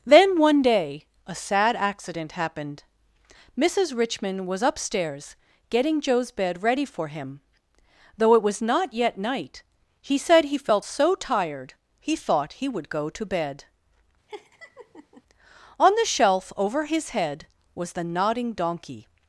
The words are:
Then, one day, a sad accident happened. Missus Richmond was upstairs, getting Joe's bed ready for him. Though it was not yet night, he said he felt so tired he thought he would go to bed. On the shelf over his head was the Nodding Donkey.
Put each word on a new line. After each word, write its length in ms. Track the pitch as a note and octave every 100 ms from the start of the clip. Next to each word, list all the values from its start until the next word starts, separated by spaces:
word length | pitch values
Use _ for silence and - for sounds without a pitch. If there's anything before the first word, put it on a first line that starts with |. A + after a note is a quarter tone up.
Then, 340 | - D4+ G4 F4+
one 240 | D4+ D4
day, 420 | B3+ G#3+ D3+ D3 _ _ -
a 80 |
sad 400 | E3+ - G3 A3
accident 560 | G#3+ G3+ G3 - E3 D#3
happened. 520 | F3+ D#3+ - D3 D3 _ _ _ _ _ - -
Missus 380 | - E4+ G4 E4+
Richmond 540 | A#3 A#3 - G3 F#3+ F3+
was 160 | F#3
upstairs, 720 | B3+ D4+ - G#3 D#3+ C#3 - - _ _ _
getting 320 | A3+ D4 D#4
Joe's 300 | C#4 B3 B3
bed 320 | - F3+ F3
ready 220 | A3 C4+
for 220 | - - D#3
him. 340 | D3+ C3+ C#3 _ _ _ _ _ _ _ -
Though 160 | A3+
it 80 | A#3
was 200 | G#3 G3+
not 320 | A3 D4 F#4
yet 260 | A3+ A#3 F3+
night, 440 | G#3+ C4 C3+ - _ _ _ _
he 160 | - C#4
said 280 | - E4
he 120 | D4 C#4+
felt 280 | - G#3
so 320 | - - D4+
tired 600 | F#4 - A3+ E3+ C#3 C3 - _ _
he 160 | -
thought 480 | D#4 - D#3+ D3 -
he 60 | C#4
would 200 | A3 D3
go 200 | D#3 D3+
to 160 | -
bed. 400 | G3+ F#3 D3 C#3+ _ _ _ _ _ _ _ G#4+ _ _ D#5+ C5+ - D#4+ _ - _ _ _ - - -
On 160 | E4+
the 120 | A4 A4+
shelf 460 | - G#3+ F#3+ - -
over 300 | G3+ C4+ D4
his 240 | D#4+ -
head 380 | A#3 D#3+ C#3+ - _ _
was 180 | - F3
the 120 | -
Nodding 480 | E3+ F3 G#3 A#3 A#3+
Donkey. 560 | G3+ E3+ E3+ - A#2 - _